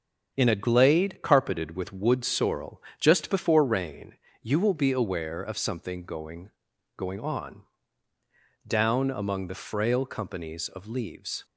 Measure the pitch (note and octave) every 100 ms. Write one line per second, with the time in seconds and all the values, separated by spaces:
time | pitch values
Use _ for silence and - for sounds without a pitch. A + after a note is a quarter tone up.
0 | _ _ _ - A#2+ G#2 A#2+ A#2+ C3+ E3
1 | G3 - - C#3 - E2 D#2+ E2 G#2 F#2+
2 | G#2+ B2+ A#2 - G#2+ D2+ D2+ - - -
3 | D3+ - - F#3+ - D#3 C3+ G2+ E2+ D2
4 | - _ _ _ A2 D3+ G#3 E3 C#3 C3
5 | G#2+ F2 D#2+ E2 G2 G#2+ - F2 F#2 F2+
6 | F2 E2 D#2 E2+ F#2+ _ _ _ _ -
7 | F#2 G2 C#3+ B2+ C#2 - _ _ _ _
8 | _ _ _ _ _ _ - A2 A2+ B2
9 | C3+ A#2 G2+ F#2+ F#2 F#2 - G#2 A2 B2
10 | C3 - G2 F2+ E2 E2 - F#2 G2 B2
11 | G2+ - F#2 - -